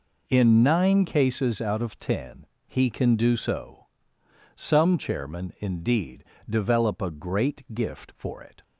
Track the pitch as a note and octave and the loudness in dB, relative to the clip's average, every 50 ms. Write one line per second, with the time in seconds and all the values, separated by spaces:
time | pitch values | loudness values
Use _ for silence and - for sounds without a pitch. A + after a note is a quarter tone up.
0 | _ _ _ _ _ _ C3+ B2+ B2 A#2 A2+ A2+ A#2 C3+ D#3+ F3 F#3 F#3+ G3 G3 | _ _ _ _ _ _ 2 4 6 6 6 6 6 4 4 2 2 2 4 2
1 | F#3+ - - D3+ C#3 C3 B2+ - C3+ B2 A2 - A#2+ G#2 G#2 G#2+ A#2+ A2 - _ | 0 2 2 2 2 2 0 -2 -2 -2 -2 -2 -2 -2 -2 -2 -2 -6 -8 _
2 | - - A2+ E2 C2 B1+ - - - _ _ _ _ _ - B2+ C3 B2 - - | -4 -4 -4 -4 -4 -12 -16 -18 -20 _ _ _ _ _ -2 0 0 0 0 0
3 | C3+ A#2+ A#2 G#2 A#2 A#2+ A#2+ A#2 - - F#2+ C#2 B1 - - - _ _ _ _ | 2 2 4 4 2 2 0 0 -2 -4 -4 -4 -6 -12 -20 -20 _ _ _ _
4 | _ _ _ _ _ _ _ _ - _ _ - - - D#3 D3 E3 F3+ F3+ D3 | _ _ _ _ _ _ _ _ -20 _ _ -16 -4 2 2 4 4 4 2 0
5 | - - G2 D2 C#2 D2 D#2+ F2 F#2 F2+ - _ G#2+ G2 F#2 E2+ E2+ A#2+ B2 A2 | -2 -4 -4 -4 -6 -8 -6 -8 -8 -8 -8 _ -6 -6 -6 -4 -2 0 0 0
6 | E2 C2 B1+ C2 - _ - - - - G#2+ A2 G2 G2+ A#2 A#2 A#2 A2 G2+ - | -2 -4 -12 -20 -20 _ -20 -20 -10 -4 -4 -2 0 0 0 2 2 0 -2 -2
7 | G2+ F2+ D#2+ D2 D2+ F2 F#2 G2+ A#2+ C#3+ - - - - A2 A2+ A2+ - - - | -6 -6 -6 -8 -8 -4 -2 -2 -2 -2 -4 -8 -16 -12 -6 -6 -4 -6 -6 -12
8 | - - - _ - - - - - - - - _ _ _ | -18 -20 -20 _ -10 -10 -10 -10 -16 -20 -20 -20 _ _ _